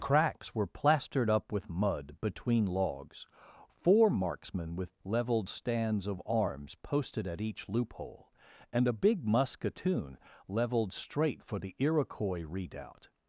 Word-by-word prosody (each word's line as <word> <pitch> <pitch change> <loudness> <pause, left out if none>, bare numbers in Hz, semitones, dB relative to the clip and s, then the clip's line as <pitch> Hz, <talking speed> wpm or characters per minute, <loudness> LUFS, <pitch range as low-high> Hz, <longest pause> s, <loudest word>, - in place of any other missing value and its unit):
Cracks 150 0 +2
were 105 -2 +1
plastered 140 - +2
up 110 -2 +2
with 105 -2 -3
mud 85 -5 -1
between 110 +2 +1
logs, 90 -7 -3 0.4
four 215 +5 +6
marksmen 85 - -3
with 95 +1 -7
leveled 115 0 +1
stands 110 -2 -1
of 100 -3 -3
arms 95 -11 -1
posted 130 -8 -2
at 85 0 -5
each 110 -2 -5
loophole, 115 +3 -5 0.4
and 125 +1 +4
a 120 - +3
big 200 - +3
musketoon 115 - 0 0.3
leveled 115 0 0
straight 155 0 -1
for 105 -6 -5
the 95 -1 -9
Iroquois 130 - 0
redoubt. 90 +3 -9
110 Hz, 130 wpm, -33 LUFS, 95-125 Hz, 0.4 s, four